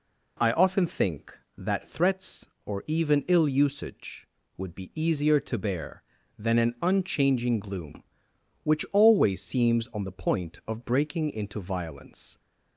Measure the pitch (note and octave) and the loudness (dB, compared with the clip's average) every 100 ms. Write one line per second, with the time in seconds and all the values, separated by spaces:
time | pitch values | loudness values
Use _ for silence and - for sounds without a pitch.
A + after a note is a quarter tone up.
0 | _ _ _ _ A2+ - F#3 F#3+ F3+ - | _ _ _ _ 0 4 2 4 -2 0
1 | G2 D2 - - _ - G2 G2+ - - | -2 -2 -12 -20 _ -8 -4 -4 -6 0
2 | F3+ F#3+ - - - _ - G2+ - D#3+ | 0 0 -6 -8 -10 _ -6 -6 -2 -2
3 | D3+ C#3+ D#3 F3+ D3+ C3 C#3+ - C#2+ - | 2 2 4 2 4 2 2 0 -10 -10
4 | - - _ _ _ - F#2+ F2+ F#2 D#3 | -18 -18 _ _ _ -8 -8 -8 -10 -2
5 | E3 D3 D3+ D3+ - A2 G2+ F2+ C#2 - | 0 2 2 2 0 -4 -2 -4 -6 -12
6 | _ _ _ - G#2+ A#2 A#2 A#2+ F3 G3 | _ _ _ -6 0 2 2 0 0 0
7 | F3+ - C#3 B2+ B2 A2+ F#2+ F#2+ D2+ A#1 | 0 0 2 2 0 -2 -2 -6 -6 -12
8 | _ _ _ _ _ _ D3+ D3+ - G3+ | _ _ _ _ _ _ -2 0 0 4
9 | A3 G#3 A2 F#2+ - B2+ A#2+ A#2 A2+ G#2 | 6 6 4 2 -2 2 2 2 0 -6
10 | F#2+ - - A2 F2 - - A2+ - B2+ | -6 -4 -2 0 -2 -10 -8 -8 -2 0
11 | D3+ E3 D#3 A2 G2+ A2 F2+ F#2 E2 C#2 | 0 -2 -2 -4 -6 -6 -4 -4 -4 -10
12 | - - - - _ _ _ | -14 -14 -14 -14 _ _ _